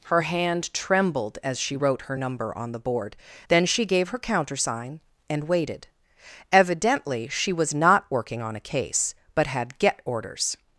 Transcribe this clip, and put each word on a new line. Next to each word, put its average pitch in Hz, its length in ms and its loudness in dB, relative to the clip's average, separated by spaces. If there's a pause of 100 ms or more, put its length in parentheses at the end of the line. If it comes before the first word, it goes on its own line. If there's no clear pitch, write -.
Her 170 180 4
hand 175 500 -2
trembled 170 680 2
as 131 160 -2
she - 180 -4
wrote 139 260 0
her 135 140 -6
number 127 420 -4
on 117 160 -6
the 117 80 -8
board. 117 360 -4 (320)
Then 175 180 4
she 226 200 0
gave 180 240 2
her 247 100 -8
countersign 139 840 -4 (280)
and 147 160 -4
waited. 156 420 -2 (640)
Evidently 175 760 4
she - 260 -2
was 160 200 0
not 170 360 6
working 117 320 -4
on 110 140 -6
a 107 60 -10
case, - 540 -4 (200)
but 151 120 2
had 127 320 -6
get - 260 2
orders. - 520 -6 (220)